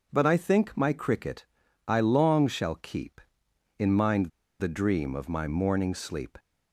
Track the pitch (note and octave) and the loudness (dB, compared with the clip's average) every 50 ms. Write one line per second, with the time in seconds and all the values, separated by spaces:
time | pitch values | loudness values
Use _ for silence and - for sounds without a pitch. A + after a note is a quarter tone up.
0 | _ _ - C#3 C#3 D3+ E3+ E3+ - - F#3+ G#3 G#3+ - - - C#3 D3 D3 - | _ _ 0 2 4 4 2 2 2 2 2 2 2 0 -2 -2 0 0 -2 -2
1 | - - A#2 - - - C2 - - _ _ _ _ _ _ _ _ - A2 A2+ | 0 -2 -2 -2 -2 -8 -8 -8 -16 _ _ _ _ _ _ _ _ 0 0 2
2 | A2+ A2 A#2+ C#3 D#3 D#3+ D#3 D3+ D3 B2+ - - G2+ E2 D#2+ - - - - E2+ | 2 4 4 4 4 4 4 4 2 2 0 -2 -4 -4 -4 -6 -10 -8 -8 -8
3 | A#1 - _ - - _ _ _ _ _ _ _ _ _ _ - G#2 G2 G2 G2+ | -8 -8 _ -20 -20 _ _ _ _ _ _ _ _ _ _ -2 0 2 2 2
4 | G#2+ G#2+ G#2+ G2+ F#2+ D#2+ _ _ _ _ _ _ F#2+ F2 D#2 F2 G2 G#2 G2 E2 | 2 2 2 0 0 -2 _ _ _ _ _ _ -6 -4 -2 0 0 2 2 0
5 | C#2+ C2+ C2 C#2 C2+ - E2+ D#2 D#2 D2 D#2 F2 F#2+ G2 G2 G2 F#2+ F#2 F2+ - | 0 -2 -6 -6 -6 -6 -6 -4 -4 -2 -2 0 0 0 0 0 0 -2 -4 -6
6 | - - F2 D2+ C2 - _ - _ _ _ _ _ _ | -10 -8 -8 -8 -8 -10 _ -20 _ _ _ _ _ _